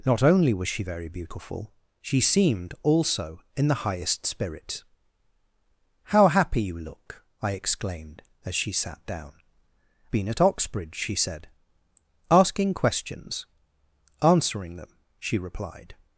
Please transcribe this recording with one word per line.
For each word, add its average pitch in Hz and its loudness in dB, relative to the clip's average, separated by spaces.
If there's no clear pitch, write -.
Not 123 4
only 160 6
was 92 -2
she - -6
very 85 -8
beautiful; 90 -10
she - 0
seemed 120 2
also 151 0
in 147 2
the 143 0
highest 90 -4
spirits. - -8
"How 208 8
happy 151 2
you 87 -4
look!" - -14
I 104 -2
exclaimed, 87 -6
as 92 -8
she - -4
sat - -8
down. 78 -10
"Been 104 -2
at 117 -2
Oxbridge," 104 0
she - -6
said. 78 -6
"Asking 190 4
questions?" - -4
"Answering 101 2
them," - -18
she - -2
replied. - -8